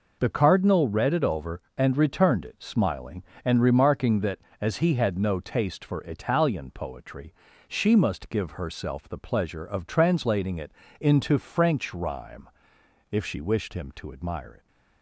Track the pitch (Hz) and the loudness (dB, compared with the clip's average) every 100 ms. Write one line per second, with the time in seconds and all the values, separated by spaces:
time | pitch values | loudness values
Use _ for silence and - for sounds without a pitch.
0 | _ _ 120 - 147 190 196 190 131 104 | _ _ -2 4 4 6 4 4 2 2
1 | 127 165 123 78 80 87 _ - 135 135 | 2 2 0 -2 -6 -10 _ 0 2 2
2 | 151 - 185 110 - - - - 95 69 | 0 4 4 4 -2 -16 -4 0 0 -2
3 | 64 90 - - 127 123 123 123 139 139 | -10 -14 -16 -6 2 4 6 6 4 4
4 | 123 107 101 95 _ _ 107 104 170 127 | 2 2 0 -4 _ _ -4 0 0 2
5 | 107 90 107 95 - 127 98 - - 85 | 0 2 0 0 -2 -2 -2 -6 -10 -10
6 | 82 80 - 127 151 92 65 - 65 64 | -8 -10 -4 0 0 -2 -10 -10 -10 -10
7 | - - 87 _ _ _ _ - 208 226 | -16 -16 -16 _ _ _ _ -2 4 4
8 | 120 90 - 107 85 - 85 - 80 69 | 4 0 -4 -4 -4 -6 -8 -6 -8 -8
9 | - 87 - 113 87 80 85 101 87 - | -10 -14 -4 -2 -2 -6 -6 -8 -4 2
10 | 170 180 123 104 95 85 76 _ - - | 2 2 0 0 -2 -6 -10 _ -20 -2
11 | 147 147 - 143 - - 170 151 - 87 | 2 2 4 0 0 0 0 0 -6 -6
12 | 82 67 55 58 - _ _ _ _ _ | -6 -6 -12 -18 -20 _ _ _ _ _
13 | _ 104 - 71 80 110 - 87 71 - | _ -4 -4 -8 -2 -2 -2 -10 -10 -12
14 | 73 65 87 82 58 55 _ _ _ _ | -14 -8 -6 -6 -10 -20 _ _ _ _